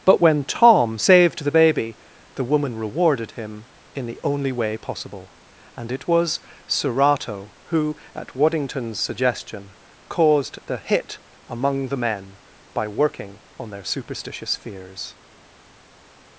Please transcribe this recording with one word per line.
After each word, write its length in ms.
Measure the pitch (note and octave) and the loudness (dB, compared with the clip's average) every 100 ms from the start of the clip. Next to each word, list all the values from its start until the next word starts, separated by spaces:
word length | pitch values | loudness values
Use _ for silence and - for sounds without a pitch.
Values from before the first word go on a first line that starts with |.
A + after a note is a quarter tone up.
But 180 | - G3 | 6 6
when 220 | E3+ D3+ | 6 4
Tom 540 | C3+ - A#3+ F#3 A#2 A2 | -2 6 6 6 2 0
saved 460 | - F3+ F3 - | 6 6 6 2
the 80 | C#3+ | 0
baby 460 | D#3+ D#3+ D3 A2+ A2+ - - - | 4 4 4 -4 -10 -20 -20 -16
the 80 | - | -6
woman 340 | B2 D3 C#3+ A2+ | 0 2 0 -2
rewarded 540 | A2 C3 F3 B2+ A2+ | -4 2 2 2 -4
him 340 | - G#2+ G#2+ A2 - - | -8 -10 -10 -16 -20 -12
in 120 | - | -8
the 140 | A#2+ - | -8 -4
only 300 | - C#3+ C#3 | -4 -2 -2
way 240 | B2 G#2+ A2 | -2 -2 -4
possible. 540 | - A#2 F#2+ G2+ F2+ - - - - | -6 -8 -10 -12 -16 -20 -20 -20 -18
And 160 | - A2+ | -12 -8
it 160 | C3 - | -6 2
was 320 | E3+ E3+ - - - | 2 2 -4 -10 -20
Serato, 840 | - - C3+ A#2+ C#3+ C#3+ - G2+ G#2 - | -6 -4 -2 2 2 2 -2 -10 -12 -20
who, 320 | - E3 D3+ D3+ - | -4 -2 -2 -6 -12
at 180 | - - | -14 -10
Waddington's 680 | B2+ D#3 D#3+ C#3 C#3+ A#2 G#2+ | 2 2 2 -2 -4 -6 -6
suggestion, 720 | - G#2+ B2+ A2+ - G#2 G2 - - - - | -6 0 0 0 -10 -14 -14 -20 -20 -20 -8
caused 520 | - D#3 D3 C3 - - | 2 4 4 0 -12 -8
the 100 | B2+ | -8
"hit" 420 | - G#3 - - - - - | 0 -2 -2 -16 -18 -20 -12
among 400 | A#2+ C#3 C#3 C3 | -2 -2 -2 -4
the 80 | C3+ | -2
men 400 | A#2 G#2 G2 G2 - - - | -2 -2 -8 -20 -20 -20 -8
by 140 | B2 G#2+ | -4 -4
working 540 | G#2+ D3 - G2+ G2 - - | 0 0 0 -12 -14 -20 -12
on 100 | A2+ | -10
their 140 | G2+ | -10
superstitious 720 | F#2+ C#3 - C3 - - A2+ | -8 -8 -6 -10 -10 -12 -8
fears. 600 | - A#2 F#2+ F#2 F#2+ - - - - - - - - - - - - - | -8 -8 -12 -14 -14 -14 -16 -20 -20 -20 -20 -20 -20 -20 -20 -20 -20 -20